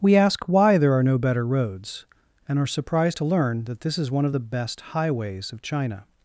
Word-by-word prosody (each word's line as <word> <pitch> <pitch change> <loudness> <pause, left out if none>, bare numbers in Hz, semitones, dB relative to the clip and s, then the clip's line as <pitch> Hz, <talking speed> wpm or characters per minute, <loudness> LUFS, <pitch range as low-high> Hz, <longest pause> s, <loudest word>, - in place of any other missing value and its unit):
We 200 0 +7
ask 200 0 +4
why 195 +2 +6
there 145 -3 +4
are 130 0 +3
no 130 0 +3
better 120 -1 0
roads, 110 -6 -4 0.4
and 140 - 0
are 140 - +1
surprised 165 +5 -1
to 155 - -4
learn 130 -10 0
that 120 -2 -10
this 160 +1 -3
is 140 -5 -3
one 140 +1 +1
of 140 -1 -1
the 140 - -1
best 120 0 -7
highways 115 - -4
of 115 - -16
China. 125 -10 -5
135 Hz, 220 wpm, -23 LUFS, 120-160 Hz, 0.4 s, We